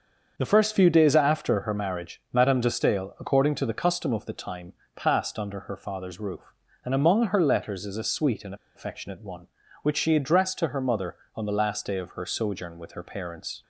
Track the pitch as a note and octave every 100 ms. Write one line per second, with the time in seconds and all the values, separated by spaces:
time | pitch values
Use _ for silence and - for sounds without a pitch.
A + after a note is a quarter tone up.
0 | _ _ _ _ C3 G#3+ G#3 - F#3 E3
1 | D#3 D3 C#3+ D#3 - G#2+ A2 G#2 G2+ F2+
2 | F2 - _ B2 B2+ C3 A#2+ - C3+ G2+
3 | F#2+ - - C3+ C#3+ D3 A#2+ - - -
4 | - A2 - G#2 - F2+ F2 _ _ -
5 | D#3 C3 - - G#2 G2 - G2 - F#2+
6 | F#2 F2+ G#2 E2+ - _ _ _ B2+ C3+
7 | D3+ G#3+ G#3+ G3 D3+ A2 - F#2+ G2+ G2+
8 | A2 - D3+ G#2+ G2 G2 _ _ G#2 -
9 | - F#2+ G#2 F2 F2 _ _ - D3 D3
10 | D#3+ D#3 C3+ F3 F#3 - D3 C3+ C3 A2
11 | F2+ - _ - G#2 G#2 G#2+ G2+ - G2
12 | F2 - F2+ - G#2+ G2 F2 E2 E2+ -
13 | - G2+ F2 E2+ - -